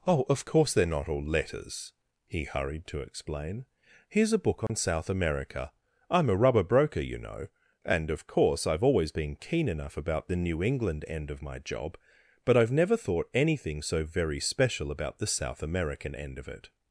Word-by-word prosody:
"Oh, 175 -8 +4
of 140 - +1
course 155 -5 +4
they're - - +5
not 75 -4 -3
all 70 0 -3
letters," 80 +2 -3 0.3
he - - -5
hurried 75 +5 -5
to - - -6
explain. 80 - -8 0.4
"Here's 220 +1 +3
a 220 - +5
book 150 - -1
on 110 -1 -2
South 80 -1 0
America. 75 -8 -2 0.4
I'm - - +4
a 95 - +4
rubber 130 -2 +6
broker, 150 - +4
you 60 -3 -6
know, - - -11 0.4
and 80 0 +1
of 80 - -4
course - - +3
I've - - 0
always 80 0 +4
been 75 -3 -4
keen 165 - -1
enough 75 - -5
about - - -3
the 90 - 0
New 85 -1 -1
England 110 - 0
end 75 -2 -6
of 75 +1 -9
my 70 -4 -10
job, - - -7 0.5
but 120 - +6
I've 115 0 +6
never 170 - +5
thought 230 - -2
anything 125 - +1
so 80 +1 -1
very 80 -3 -2
special 100 - +1
about 75 - -6
the - - -4
South - - -1
American 75 -3 -4
end 70 -2 -10
of 70 - -12
it. - - -13
80 Hz, 190 wpm, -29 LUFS, -, 0.5 s, rubber